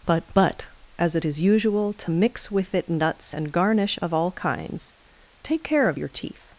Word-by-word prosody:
But 165 -2 0
but 190 -2 +2 0.3
as 170 -1 +1
it 165 - 0
is 150 0 -3
usual 210 +1 +3
to 205 -5 -6
mix 210 +6 +1
with 195 0 -1
it 180 -2 -1
nuts 160 -2 -1
and 150 0 -5
garnish 200 +4 +2
of 170 - -3
all 165 +3 +1
kinds, - - -5 0.5
take 320 0 -2
care 295 -3 +3
of - - -5
your - - -5
teeth." - - -8
185 Hz, 190 wpm, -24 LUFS, 165-210 Hz, 0.5 s, usual